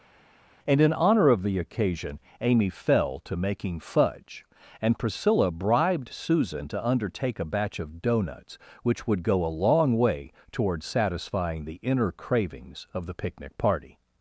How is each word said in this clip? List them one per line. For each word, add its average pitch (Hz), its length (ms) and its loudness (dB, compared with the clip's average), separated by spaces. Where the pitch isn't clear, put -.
And 143 140 4
in 156 140 6
honor 190 360 4
of 104 120 4
the 98 160 0
occasion 85 600 -4
Amy 117 300 4
fell 85 540 0
to 95 120 -6
making 90 440 -2
fudge, - 640 -2
and 113 180 0
Priscilla 120 520 2
bribed 120 600 0
Susan 85 580 -2
to 104 200 -4
undertake 117 520 -2
a 87 60 -2
batch 101 340 -4
of 80 200 -8
doughnuts 110 580 -2
which - 240 0
would 98 160 0
go 95 200 2
a 82 120 -2
long 123 420 2
way 85 340 0
toward 92 320 -2
satisfying 87 840 -2
the 80 160 -12
inner 120 300 0
cravings - 800 -4
of 90 120 -6
the 87 80 -8
picnic - 440 -10
party. 71 400 -2